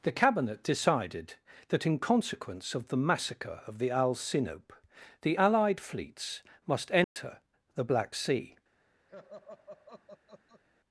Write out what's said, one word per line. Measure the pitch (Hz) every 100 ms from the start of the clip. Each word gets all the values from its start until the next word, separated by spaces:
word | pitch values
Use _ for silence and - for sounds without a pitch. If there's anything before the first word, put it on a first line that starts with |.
The | 170
Cabinet | - 262 214 120 107
decided | - 143 - 143 92 82 82 - _ - -
that | 160
in | 160 156
consequence | - 240 - - - 92 -
of | 131 -
the" | 131 147
massacre" | 165 - - - 82 -
of | 107
The | 123
al | 127 127
Sinope | 120 - 151 104 78 - - _ - - -
the | 156
allied | 165 196 220 208 196
fleets | - 117 76 - - - - - -
must | 135 -
enter | 180 175 - 123 - _ _ _
the | -
Black | 123 123 -
Sea. | - - 131 - - _ _ _ _ _ - - - - 622 - 605 - - _ 605 _ - _ 226 _ _ _